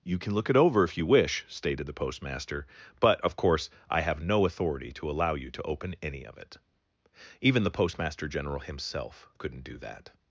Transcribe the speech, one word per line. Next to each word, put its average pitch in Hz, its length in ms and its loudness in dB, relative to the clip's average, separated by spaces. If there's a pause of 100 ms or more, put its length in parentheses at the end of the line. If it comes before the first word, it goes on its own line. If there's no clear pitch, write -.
"You 90 140 -2
can 101 160 -4
look 107 160 0
it 127 80 6
over 135 260 8
if 82 140 0
you 82 80 0
wish," 95 420 4
stated 71 380 -4
the 71 80 -10
postmaster, 69 720 -6 (340)
"but, 110 220 6
of 87 140 0
course, 82 340 2 (200)
I 85 120 2
have 78 200 -2
no 98 240 4
authority 71 480 -2
to - 160 -8
allow 78 260 0
you 65 160 -8
to - 120 -12
open 78 380 -6
any 67 240 -10
of - 120 -18
it. - 200 -20 (840)
Even 127 220 4
the 95 80 2
Postmaster 82 560 -2
General 71 340 -4
himself - 680 -10 (100)
couldn't 65 260 -10
do 64 140 -12
that." 53 340 -14 (200)